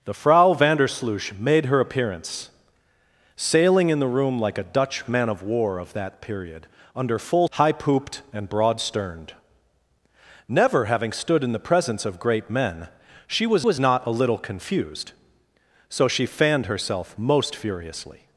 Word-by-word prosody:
The 100 - -6
Frau 175 - +7
Vandersloosh 135 -9 +1
made 150 +8 +3
her 140 +2 +3
appearance, 120 -9 -4 0.9
sailing 175 +1 +4
in 150 - +1
the 135 - +1
room 130 0 0
like 105 -3 -2
a 100 -3 -7
Dutch 135 0 -1
man 120 0 0
of 100 -3 -6
war 110 -2 -2
of 90 -1 -12
that 95 -2 -9
period, 90 -8 -11 0.3
under 120 -3 -2
full 175 +6 +2
high 150 +1 +4
pooped 140 -2 -2
and 105 -3 -9
broad 110 +2 +1
sterned. 95 -8 -6 1.2
Never - - +3
having 115 -2 -1
stood 160 -1 0
in 120 - -2
the 110 - -5
presence 145 - 0
of 95 -5 -6
great 115 -2 -2
men, 90 -11 -3 0.4
she 225 - 0
was 215 -2 +2
was 215 - +2
not 130 -2 +2
a - - -1
little 115 -1 0
confused, 95 -1 -6 0.8
so - - +2
she 130 - 0
fanned 150 +1 +2
herself - - -5
most 145 +5 +1
furiously. 90 -6 -9
120 Hz, 155 wpm, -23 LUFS, 105-145 Hz, 1.2 s, Frau